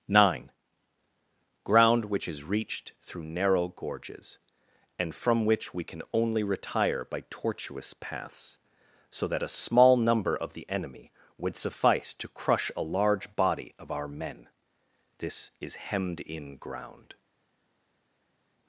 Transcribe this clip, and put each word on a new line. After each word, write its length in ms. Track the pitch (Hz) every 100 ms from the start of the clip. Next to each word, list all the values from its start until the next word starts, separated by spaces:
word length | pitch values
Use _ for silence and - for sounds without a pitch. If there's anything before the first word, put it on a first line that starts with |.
| -
Nine, 440 | 104 98 69 - _ _ _ _ _ _ _ _ _ _ _
Ground 420 | - 110 113 117
which 220 | 107 101 -
is 160 | 73
reached 500 | 76 104 110 - - _
through 220 | - 85
narrow 440 | 78 85 98 95 87
gorges, 720 | - 78 67 - - - - _ _ _ _ _ -
and 160 | 85
from 320 | - 123 117
which 300 | 110 110 -
we 80 | 90
can 180 | 82 82 -
only 320 | 113 113 110
retire 640 | 101 98 - 110 101 67
by 180 | 62 73 -
tortuous 640 | - 113 104 - 67 -
paths, 640 | - - - - - - - _ _ _ _ _
so 160 | - 90
that 160 | 82
a 140 | 78 -
small 400 | - 117 127 127
number 380 | 117 117 87
of 180 | 80 85
the 140 | - -
enemy 440 | 98 73 62 62 _ - -
would 180 | 90
suffice 580 | - 101 - 123 90 -
to 120 | - -
crush 440 | - - 117 -
a 60 | -
large 540 | 80 92 104 104 -
body 400 | - 95 76 60 -
of 140 | -
our 160 | 147 147
men: 420 | 147 156 120 - _ _ _ _ _ _ _
this 340 | 82 - - _
is 160 | 76
hemmed 460 | - - 101 92 85
in 340 | - 80 71
ground. 600 | 67 135 127 120 110 110 - _ _ _ _ _ _ _ _ _ _ _ _ _ _